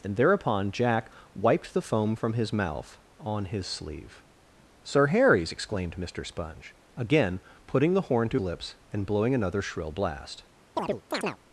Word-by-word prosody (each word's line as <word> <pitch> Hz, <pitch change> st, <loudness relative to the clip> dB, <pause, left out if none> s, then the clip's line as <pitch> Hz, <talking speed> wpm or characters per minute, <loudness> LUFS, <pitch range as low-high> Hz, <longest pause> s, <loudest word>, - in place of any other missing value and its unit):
and 100 Hz, +1 st, -4 dB
thereupon 100 Hz, -, +3 dB
Jack 115 Hz, +1 st, +1 dB, 0.2 s
wiped -, -, +2 dB
the -, -, +1 dB
foam 110 Hz, 0 st, 0 dB
from 115 Hz, 0 st, -2 dB
his 115 Hz, -2 st, -1 dB
mouth 100 Hz, -8 st, -3 dB, 0.2 s
on 105 Hz, -2 st, -5 dB
his 100 Hz, -3 st, -5 dB
sleeve. -, -, -9 dB, 0.6 s
'Sir 140 Hz, 0 st, +4 dB
Harry's!' 200 Hz, -, +6 dB
exclaimed 90 Hz, -4 st, -5 dB
Mister 90 Hz, -1 st, -8 dB
Sponge, -, -, -10 dB, 0.2 s
again 120 Hz, -8 st, +2 dB, 0.3 s
putting 150 Hz, +7 st, +3 dB
the 195 Hz, -3 st, +2 dB
horn 115 Hz, -3 st, +2 dB
to 130 Hz, -, +1 dB
lips, 85 Hz, -5 st, -6 dB, 0.2 s
and 105 Hz, -1 st, -4 dB
blowing 105 Hz, +6 st, +2 dB
another 100 Hz, -4 st, 0 dB
shrill 85 Hz, -4 st, -6 dB
blast. 75 Hz, -, -5 dB
105 Hz, 145 wpm, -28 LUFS, 95-120 Hz, 0.6 s, Harry's